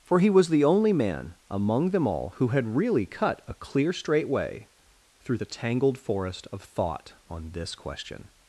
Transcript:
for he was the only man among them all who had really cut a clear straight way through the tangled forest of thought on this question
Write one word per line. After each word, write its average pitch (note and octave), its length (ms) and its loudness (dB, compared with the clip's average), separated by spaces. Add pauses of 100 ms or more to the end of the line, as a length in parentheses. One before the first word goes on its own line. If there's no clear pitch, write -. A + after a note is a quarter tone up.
for F3+ 180 2
he G3+ 100 6
was F#3+ 200 6
the D3+ 140 4
only G3+ 300 4
man E2+ 420 -2 (140)
among A2 420 0
them F3 160 0
all D2+ 300 -4
who B2+ 120 0
had A2+ 260 0
really E3 300 0
cut - 420 -4
a - 60 -12
clear D3 400 -2
straight D#3 340 0
way F#2 400 -4 (520)
through A#2+ 180 -2
the G#2+ 100 -4
tangled B2 520 0
forest F#2+ 540 -4
of G2 100 -12
thought - 520 -6 (140)
on E2 220 -12
this E2+ 260 -10
question - 540 -14 (180)